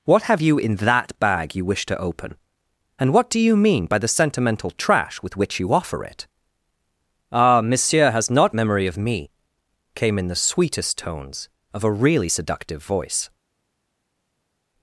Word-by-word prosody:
What 215 - +5
have 225 -7 +1
you 155 -1 +3
in 110 -6 -2
that 120 +4 +1
bag - - -1
you 95 -1 -5
wish 100 0 -2
to - - -4
open; - - -8 0.6
and 130 0 0
what 245 0 +4
do 225 - -1
you 225 -1 +4
mean 205 - +3
by 105 +6 0
the 115 - -3
sentimental 120 - 0
trash 85 - 0
with - - -11
which - - -3
you - - -2
offer - - -1
it?" - - -14 1.1
"Ah, 120 0 +6
monsieur 130 +5 +3
has 115 0 -1
not 140 -2 +4
memory 105 -3 0
of 95 +1 -5
me," 105 -8 -4 0.6
came 110 -4 -1
in 90 - -4
the 90 -1 +1
sweetest 175 -4 -1
tones 70 -5 -10 0.2
of 105 +2 -10
a 110 - +2
really 135 - +1
seductive 80 - -4
voice. - - -3
115 Hz, 165 wpm, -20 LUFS, 100-150 Hz, 1.1 s, Ah